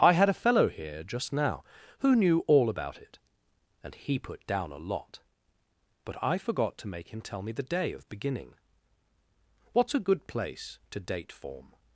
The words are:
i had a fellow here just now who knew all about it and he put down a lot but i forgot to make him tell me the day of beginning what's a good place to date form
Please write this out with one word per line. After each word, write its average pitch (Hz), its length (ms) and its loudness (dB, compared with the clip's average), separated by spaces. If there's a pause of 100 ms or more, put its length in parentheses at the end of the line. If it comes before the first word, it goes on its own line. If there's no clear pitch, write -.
i 170 120 8
had 190 160 6
a 190 120 -2
fellow 226 260 4
here 78 360 -6
just 120 280 -8
now 139 320 -2 (360)
who 269 160 4
knew 175 320 4
all 131 240 6
about 73 260 -6
it - 220 -20 (640)
and 71 100 -10
he - 240 -4
put - 300 -10
down 92 240 -2
a 71 80 -12
lot 87 400 -8 (840)
but - 180 -8
i 151 160 0
forgot 135 400 -2
to - 80 -10
make 87 220 -10
him 110 120 -10
tell 98 220 -8
me 107 80 -6
the 127 180 -6
day 170 220 -2
of 67 180 -12
beginning 104 460 -8 (1160)
what's 240 200 2
a 277 60 0
good 190 260 0
place - 540 -8 (100)
to - 100 -8
date 90 320 -6
form 67 440 -14 (200)